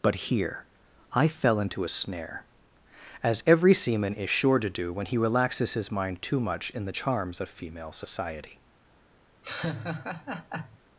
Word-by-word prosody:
But - - +3
here - - -3 0.5
I 140 +6 +5
fell 130 -9 +2
into 100 -3 -3
a - - -3
snare, - - 0 0.8
as 115 -1 +1
every 170 +4 +8
seaman 110 - +4
is 100 -3 -6
sure 135 -2 +4
to 105 -2 -3
do 85 -1 -5
when 100 +1 -6
he 125 - -2
relaxes 120 +1 +2
his 110 -3 -4
mind 95 -3 -4
too 140 - -1
much 115 - -3
in 100 - -8
the 95 - -7
charms 100 -10 -3
of - - -6
female 80 -2 -13
society. 80 -2 -2
110 Hz, 150 wpm, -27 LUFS, 95-125 Hz, 0.8 s, every